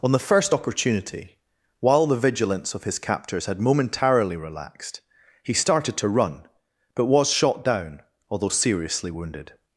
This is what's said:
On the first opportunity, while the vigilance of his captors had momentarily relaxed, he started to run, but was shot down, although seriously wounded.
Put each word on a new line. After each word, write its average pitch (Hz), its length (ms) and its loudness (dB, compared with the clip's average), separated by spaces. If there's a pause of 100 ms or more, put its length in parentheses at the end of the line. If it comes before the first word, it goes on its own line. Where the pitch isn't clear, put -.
On 131 80 2
the 135 80 4
first 196 360 2
opportunity, 107 840 -2 (440)
while 143 240 6
the 139 100 2
vigilance 113 580 0
of - 120 -10
his 101 120 -4
captors - 500 -4
had 98 120 -4
momentarily 123 760 2
relaxed, 78 640 -12 (420)
he - 80 -6
started 151 460 0
to 104 100 -2
run, 101 360 0 (520)
but 120 100 0
was 139 240 4
shot - 360 0
down, 87 360 -2 (280)
although 98 180 0
seriously 90 640 -2
wounded. 82 440 -10 (220)